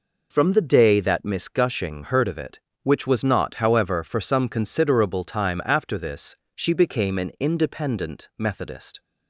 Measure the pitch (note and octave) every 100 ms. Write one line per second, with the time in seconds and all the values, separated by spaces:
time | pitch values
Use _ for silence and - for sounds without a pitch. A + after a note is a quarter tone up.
0 | _ _ _ - E3 G3 D3 C3+ A2+ G#2
1 | F#2+ F2 G2+ F#2+ - - B2 - E2 D2+
2 | D2+ C3 A2 D2+ C2 - _ _ C3 C#3+
3 | - B2 C3+ A#2+ C#2+ - A2 A#2 F#2+ F2
4 | E2 A2+ - C3+ B2 A#2+ G#2+ - C#3 B2
5 | G#2 F#2 F2+ G#2+ F#2+ F2+ - D3 - F#2+
6 | D#2+ C#2+ - - _ - - E3 E3+ B2
7 | G2 F#2+ F#2 - D3 E3 D#3 - D3 A2
8 | D#2+ D2+ - - A2 F#2+ D#2 C2+ - -
9 | _ _